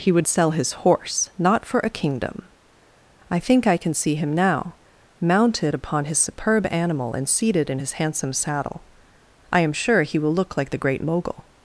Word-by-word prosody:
He 190 - +3
would 170 -2 +3
sell 165 -1 +3
his 155 -5 -1
horse; 180 -2 +2
not 180 +1 +3
for 250 - -1
a 220 - -4
kingdom! 140 -7 -5 0.8
I 175 - 0
think 250 +5 +3
I 175 -3 +4
can 170 -2 -3
see 150 0 0
him 155 -2 -3
now, 180 0 +1 0.5
mounted 185 -2 +2
upon 150 -1 -4
his 160 -1 -1
superb 220 +5 +2
animal 165 -9 -2
and 135 +1 -3
seated 215 - +2
in 135 - -3
his 135 0 -6
handsome 155 -3 -2
saddle. 145 +1 -3 0.7
I 180 - +5
am 160 -3 +1
sure 225 +4 +3
he 150 +2 -3
will 150 0 0
look 190 +2 -2
like 140 -2 -2
the - - -6
Great 135 0 0
Mogul!" 170 +4 -4
165 Hz, 190 wpm, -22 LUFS, 150-185 Hz, 0.8 s, I